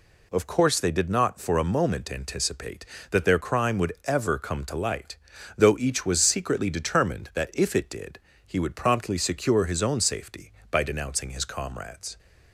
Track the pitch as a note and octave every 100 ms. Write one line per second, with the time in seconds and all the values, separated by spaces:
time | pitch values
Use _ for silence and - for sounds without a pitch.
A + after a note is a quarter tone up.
0 | _ _ _ F#2 - - E3+ - F2+ E2
1 | F2 A2+ A#2 - - E2 E2 B2+ E3 D2
2 | B1+ C2 C2+ - - - A#1 - - -
3 | - F#2+ F2+ F2 - B2 A#2 G#2+ E2+ -
4 | - C#3+ G2+ C#2 - D2+ C2+ D2+ A2 D2
5 | - - - - - - G#2+ G#2+ B2+ B2+
6 | F#2+ F2+ - G3 F3+ - G2+ E2 - E3+
7 | G#2+ A#1 - - D#2 - G3 - - -
8 | - - _ _ _ F#2+ D#2 - A#2+ A#2+
9 | - F#2 - E2+ - A2 F2+ E2+ G#2+ C#3
10 | - A1+ - - - - - D#2 D2 D2+
11 | C#2+ C2 C2 C2 - - C2+ B1 G#1 -
12 | - - _ _ _